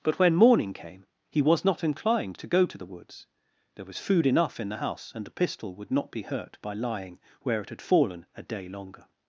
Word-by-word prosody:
But 155 - 0
when 180 -3 +5
morning 220 - +7
came 95 +3 -15 0.2
he 150 - +2
was 160 +2 +4
not 190 -3 +1
inclined 155 - 0
to - - -10
go 180 +1 +5
to - - -12
the 90 - -12
woods: 90 -2 -15 0.5
there 95 - -12
was 95 0 -9
food 180 -6 +2
enough 135 0 +2
in 105 -3 -4
the 105 - -5
house, - - -6
and 110 -3 -8
the - - -13
pistol 110 - -3
would 105 +1 -13
not - - 0
be - - -6
hurt - - -7
by 105 0 -6
lying 105 -5 -5 0.2
where 115 -5 -1
it 105 - -10
had - - -12
fallen 100 - +2
a - - -9
day 95 -5 -8
longer. 100 0 -13
115 Hz, 235 wpm, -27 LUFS, -, 0.5 s, morning